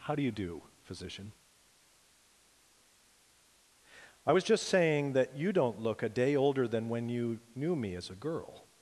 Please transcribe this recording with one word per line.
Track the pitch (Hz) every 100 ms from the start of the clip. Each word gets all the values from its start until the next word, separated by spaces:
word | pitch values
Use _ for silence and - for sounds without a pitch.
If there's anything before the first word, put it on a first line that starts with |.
How | -
do | 147
you | 135
do, | 107 92 78 - -
Physician? | - 92 87 - 101 - _ _ _ _ _ _ _ _ _ _ _ _ _ _ _ _ _ _ _ _ _ _ _ _ _ - - -
I | -
was | 175
just | - 220 -
saying | 190 165 147 143
that | 131 127 143
you | 175
don't | 190 127 104
look | 113 107
a | 117
day | 113 131 143
older | 139 135 120
than | 113 113
when | 117 117
you | 120 120 110 - 127
knew | 151 170
me | 107 90
as | -
a | 95
girl." | 139 156 - - - _